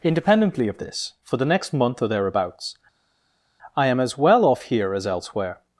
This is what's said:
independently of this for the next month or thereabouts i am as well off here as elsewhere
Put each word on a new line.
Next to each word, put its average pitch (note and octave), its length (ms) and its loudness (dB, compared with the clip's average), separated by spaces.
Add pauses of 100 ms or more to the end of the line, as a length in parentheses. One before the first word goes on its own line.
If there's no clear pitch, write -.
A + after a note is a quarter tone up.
independently E3+ 640 2
of G2+ 120 -6
this - 340 -10 (120)
for - 120 -4
the B2+ 80 -2
next E3 300 -2
month A#2+ 260 0
or A#2 80 0
thereabouts G2 680 -2 (1000)
i C#3 120 2
am B2+ 120 0
as B2+ 180 -2
well G3 280 4
off - 180 2
here G2+ 300 0
as G2 120 -4
elsewhere F#2 560 -4 (180)